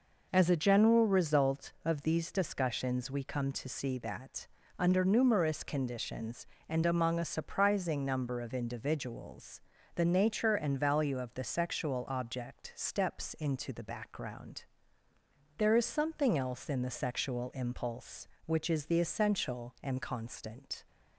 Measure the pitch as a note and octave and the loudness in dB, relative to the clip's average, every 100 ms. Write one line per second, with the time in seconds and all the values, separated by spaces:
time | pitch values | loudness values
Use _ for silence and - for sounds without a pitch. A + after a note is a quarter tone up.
0 | _ _ _ F#3 E3+ E3+ G3+ G3 A3 A#3 | _ _ _ 4 6 4 6 6 8 6
1 | A3 F#3+ D#3 D3 C3+ C#3 - - D#3+ D3+ | 6 4 4 4 4 0 -8 -6 -2 0
2 | D#3 E3 D#3+ - E3+ - C3 - B2+ B2 | 2 0 0 -2 -2 0 -2 0 0 -2
3 | A#2+ C#3 C3+ C#3+ C#3 - B2+ - C#3 B2+ | -2 -4 -2 -2 -2 -2 -8 -4 -4 -2
4 | A2+ G#2+ C3+ - - - _ - F3+ F#3 | -4 -6 -10 -14 -16 -20 _ 0 2 4
5 | F#3 A3 C4 A3 D#3 D3+ - C#3+ B2+ A#2+ | 4 4 4 4 2 -2 -4 -2 -2 -4
6 | - A#2 A3+ A#3 - - - D#3+ E3+ E3+ | -6 -6 -6 -8 -16 -20 -4 0 2 2
7 | E3 E3+ E3 - - - G3+ G#3 F3 D3 | 2 0 -2 -6 -6 2 2 2 0 -2
8 | C#3 C3 B2 B2 A#2+ B2+ A#2+ A#2 C3+ D#3 | 0 -2 -2 -4 -4 -4 -4 -4 -2 -2
9 | B2+ A#2 A2 - - - - _ _ - | -4 -8 -12 -14 -18 -20 -20 _ _ 0
10 | E3+ F3+ A3 - A3+ G#3+ D3 C#3 C#3+ D3+ | 2 4 4 2 0 2 0 0 2 2
11 | D3 C3 B2 - B2+ - E3+ - D3+ B2+ | 2 -2 -4 -6 -4 -2 -2 -2 -2 -2
12 | - C3 A#2 B2 B2 - - - - - | -2 -4 -4 -6 -8 -12 -18 -10 -4 0
13 | F#3+ - - - D3+ C3+ - A#2+ G#2+ A#2 | -2 -2 -12 -4 -2 -2 -4 -8 -8 -10
14 | - - A#2+ A2+ - - - _ _ _ | -10 -10 -10 -10 -12 -14 -18 _ _ _
15 | _ _ _ _ _ - G#3+ A3+ A3+ - | _ _ _ _ _ 0 4 4 2 -2
16 | D#4+ D#4+ C4+ D#3 B2+ B2+ - C3 B2 - | -2 0 2 2 0 -4 -2 -2 -2 -2
17 | B2+ - - B2 B2 C3 A#2+ - A#2+ A#2 | -4 -2 -4 -4 -4 -4 -4 -2 -4 -6
18 | - - - - - D#3+ - D#3+ - E3+ | -12 -18 -18 -18 -2 -2 0 -2 2 0
19 | E3+ - G#3 G3+ - B2 A#2+ _ C#3 C3 | 0 0 0 0 -2 -6 -8 _ -4 -4
20 | - A#2+ A2+ - A2 A#2 - - - _ | -2 -6 -6 -8 -12 -12 -12 -12 -12 _
21 | _ | _